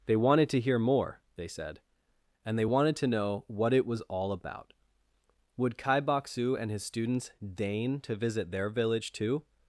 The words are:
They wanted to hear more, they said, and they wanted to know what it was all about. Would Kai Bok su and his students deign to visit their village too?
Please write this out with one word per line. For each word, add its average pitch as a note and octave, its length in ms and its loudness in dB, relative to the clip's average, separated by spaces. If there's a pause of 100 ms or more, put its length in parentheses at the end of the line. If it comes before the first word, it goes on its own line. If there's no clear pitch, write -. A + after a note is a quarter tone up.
They A2 100 4
wanted C#3+ 340 6
to C3+ 100 2
hear A#2+ 200 2
more, A2+ 420 0 (140)
they E2+ 120 -8
said, D#2 320 -10 (680)
and A2 120 -2
they A2 80 4
wanted C#3+ 340 4
to C3+ 100 0
know G2+ 400 0
what A2+ 260 2
it C3 120 6
was A#2 160 -4
all F#2+ 300 -4
about. - 420 -10 (840)
Would B2 200 -2
Kai C3+ 220 2
Bok C#3+ 280 -2
su B2 280 -2
and A2 140 -4
his G#2+ 160 -6
students A#2+ 460 -4 (240)
deign A2 460 -2
to A2+ 140 -6
visit G#2+ 360 -2
their G2 180 -2
village A2+ 420 -2
too? B2+ 320 -2 (240)